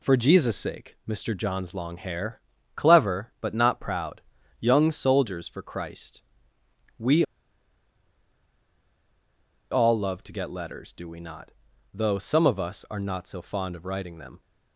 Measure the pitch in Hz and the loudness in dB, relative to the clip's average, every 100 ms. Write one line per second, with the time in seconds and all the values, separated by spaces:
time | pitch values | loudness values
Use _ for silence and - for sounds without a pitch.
0 | - 131 117 180 127 - 98 82 - _ | 4 4 6 4 4 -2 -4 -6 -16 _
1 | - 107 - 101 104 95 92 95 85 85 | -6 -4 -4 -2 -2 -2 -4 -6 -8 -8
2 | 95 87 104 - _ _ _ - 147 170 | -6 -6 -6 -10 _ _ _ 0 8 8
3 | 107 92 113 _ 107 110 120 - - 90 | 6 -4 -6 _ -6 2 2 2 -4 -4
4 | 80 - _ _ _ _ 117 139 160 156 | -4 -10 _ _ _ _ 2 4 4 2
5 | 135 135 117 87 - - - - 82 - | 2 2 2 -4 -10 -14 -10 -8 -8 -10
6 | - - _ _ _ _ _ _ _ _ | -16 -20 _ _ _ _ _ _ _ _
7 | 117 160 160 _ _ _ _ _ _ _ | 2 2 2 _ _ _ _ _ _ _
8 | _ _ _ _ _ _ _ _ _ _ | _ _ _ _ _ _ _ _ _ _
9 | _ _ _ _ _ _ _ 127 117 113 | _ _ _ _ _ _ _ 2 2 2
10 | 98 92 - 85 85 90 85 - - - | -2 -4 -8 -8 -6 -6 -8 -10 -14 -14
11 | 85 85 82 78 - _ _ _ _ 101 | -12 -10 -12 -14 -16 _ _ _ _ -2
12 | 107 98 - 156 160 95 87 92 - 104 | 0 0 0 4 4 2 -4 -8 -10 -6
13 | 98 92 - 92 - 101 92 87 90 95 | -4 -6 -8 -12 -8 -6 -6 -6 -6 -6
14 | 90 82 67 65 _ _ _ | -6 -12 -16 -18 _ _ _